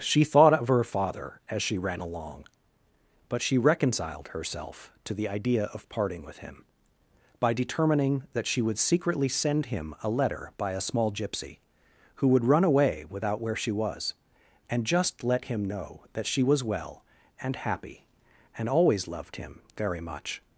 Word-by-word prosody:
She 150 - +5
thought 150 +1 +9
of 135 -7 +2
her 125 -2 +5
father 95 -4 -5
as - - -3
she - - 0
ran 90 -2 -3
along, 85 -4 -10 0.8
but 120 - -2
she 130 +1 +3
reconciled 125 - +1
herself - - -8
to - - -5
the 105 +1 -3
idea 105 +2 0
of - - -12
parting - - -3
with - - -16
him, - - -15 0.8
by 120 -1 +3
determining 140 +2 +1
that 115 -2 -3
she 125 - +1
would 110 -2 -1
secretly 170 -4 +2
send 145 +2 +1
him 80 -11 -6
a 110 - -4
letter 130 +5 -1
by 100 -2 -3
a 95 0 -4
small 110 +3 0
gypsy, 100 0 -6 0.6
who 135 - +3
would 130 -2 +5
run 150 +8 +6
away 135 - +3
without 105 +2 -3
where 110 -1 -3
she 110 - -1
was, 110 +1 -3 0.5
and 120 -2 -2
just 175 -5 +1
let 125 +1 0
him 110 -6 -3
know 95 -5 -8
that - - -5
she 130 - +2
was 140 0 +4
well 110 -3 -6 0.4
and - - -4
happy, - - -6 0.5
and 115 0 -3
always 135 - +4
loved 85 -3 -10
him - - -12
very 90 -6 -3
much. 85 0 -8
115 Hz, 170 wpm, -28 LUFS, 100-140 Hz, 0.8 s, thought